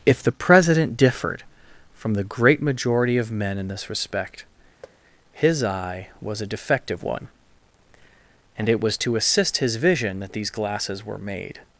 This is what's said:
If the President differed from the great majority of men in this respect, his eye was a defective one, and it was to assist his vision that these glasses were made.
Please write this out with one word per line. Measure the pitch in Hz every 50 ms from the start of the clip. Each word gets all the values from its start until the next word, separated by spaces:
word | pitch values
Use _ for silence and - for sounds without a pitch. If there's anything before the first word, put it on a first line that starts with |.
| _
If | - 131 - -
the | 123
President | - _ - - 180 185 170 165 160 160 160 - 123
differed | - 135 127 - - - 85 - - - - - - - - - - - - -
from | - - 117 107
the | 101 98
great | 104 - - 117 123 151 -
majority | - 147 131 123 - 123 120 120 123 123 123
of | 123 113 110
men | 113 104 101 98 98 98
in | 95
this | 95 98 - -
respect, | - 107 - - - - 95 95 - - - - _ _ _ _ - _ _ - _ _ _ _ _ _ _ _ _ _
his | - - 160 165 147
eye | 120 101 95 95 92 92 90 92 92 - - -
was | - 104 107 104
a | 107
defective | 98 110 - - - 147 123 - - 98 85 -
one, | - 60 - - - _ _ _ _ _ _ _ _ _ _ _ _ - _ - - _ _ _ _ _ _ _ _ _
and | - 107 107
it | 117 104
was | 107 110 - -
to | - 123 117
assist | 110 - - - 208 190 - -
his | - 135 123 113
vision | 113 135 180 180 127 117 101 95 95
that | 98 92
these | - 107 104 101
glasses | - 113 107 101 104 104 - - 98 98 107
were | 104 104 98
made. | 101 101 98 92 95 95 85 - - _ _